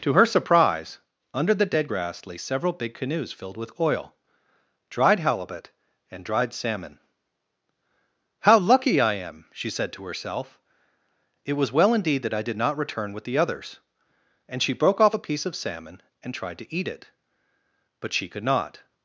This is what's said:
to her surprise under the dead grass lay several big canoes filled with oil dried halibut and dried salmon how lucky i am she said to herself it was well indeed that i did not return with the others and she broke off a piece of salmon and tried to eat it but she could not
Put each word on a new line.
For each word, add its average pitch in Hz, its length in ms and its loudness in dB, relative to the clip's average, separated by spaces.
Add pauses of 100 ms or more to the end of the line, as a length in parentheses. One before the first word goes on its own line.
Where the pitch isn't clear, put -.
to 143 120 2
her 185 120 8
surprise 143 720 2 (340)
under 160 220 0
the 202 120 2
dead 156 220 0
grass 90 400 -4
lay 90 120 -10
several 139 360 -2
big 117 220 -8
canoes 135 380 -4
filled 95 240 -12
with 113 240 -10
oil 131 340 0 (760)
dried 151 280 4
halibut 104 520 -4 (380)
and 90 160 -14
dried 117 300 0
salmon 95 460 -6 (1400)
how 214 200 8
lucky 214 400 4
i 110 140 4
am 82 380 -10
she - 160 -8
said 104 260 -4
to 98 100 -12
herself 92 560 -8 (840)
it 143 100 -4
was 139 180 0
well 190 220 4
indeed 160 280 0
that 113 120 -2
i 107 80 -2
did 110 140 -4
not 131 220 0
return 107 340 -6
with 104 120 -10
the 123 140 -2
others 123 420 -2 (680)
and 127 160 -6
she 135 100 -2
broke 170 280 2
off 214 160 6
a 180 140 -6
piece 147 180 -4
of - 100 -6
salmon 82 460 -8 (200)
and 127 120 -8
tried 87 240 -8
to 139 180 -12
eat 165 140 -4
it - 200 -14 (920)
but 117 100 -6
she 95 160 -4
could 104 160 -10
not 113 380 -2 (220)